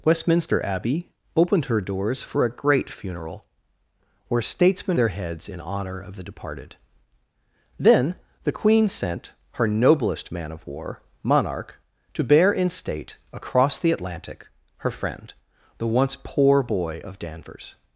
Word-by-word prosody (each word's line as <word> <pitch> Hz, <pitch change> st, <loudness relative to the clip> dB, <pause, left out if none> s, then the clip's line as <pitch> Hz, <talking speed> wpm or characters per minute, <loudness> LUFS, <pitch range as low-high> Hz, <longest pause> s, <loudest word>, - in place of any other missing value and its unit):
Westminster 165 Hz, +1 st, +2 dB
Abbey 120 Hz, -, -2 dB, 0.3 s
opened 170 Hz, -1 st, +4 dB
her 115 Hz, -3 st, +1 dB
doors 100 Hz, +6 st, -3 dB
for -, -, 0 dB
a 120 Hz, 0 st, -1 dB
great 145 Hz, 0 st, +2 dB
funeral, 85 Hz, -4 st, -9 dB, 0.8 s
where 120 Hz, 0 st, +1 dB
statesmen 185 Hz, -, +2 dB
their 120 Hz, -7 st, +3 dB
heads 85 Hz, -4 st, -7 dB
in 90 Hz, -4 st, -10 dB
honor 95 Hz, +2 st, -6 dB
of 100 Hz, 0 st, -14 dB
the 95 Hz, -, -10 dB
departed. -, -, -12 dB, 1.0 s
Then 140 Hz, +8 st, +6 dB, 0.3 s
the -, -, +1 dB
Queen 220 Hz, 0 st, +4 dB
sent 90 Hz, -, -2 dB, 0.2 s
her 115 Hz, -, 0 dB
noblest 115 Hz, +4 st, +3 dB
man 80 Hz, -2 st, -7 dB
of 80 Hz, +1 st, -14 dB
war, 70 Hz, +3 st, -9 dB, 0.2 s
"Monarch," -, -, 0 dB, 0.3 s
to -, -, -1 dB
bear 165 Hz, +7 st, +6 dB
in 180 Hz, -2 st, +1 dB
state, 75 Hz, -, -5 dB, 0.2 s
across 130 Hz, +3 st, +1 dB
the 165 Hz, -, +3 dB
Atlantic, 90 Hz, -, -6 dB, 0.3 s
"her -, -, -2 dB
friend," -, -, -7 dB, 0.5 s
the 115 Hz, -, -1 dB
once 135 Hz, +4 st, +2 dB
poor 140 Hz, 0 st, +4 dB
boy 90 Hz, -9 st, -3 dB
of 95 Hz, -1 st, -13 dB
Danvers. 80 Hz, -2 st, -12 dB
115 Hz, 145 wpm, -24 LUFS, 90-155 Hz, 1.0 s, Then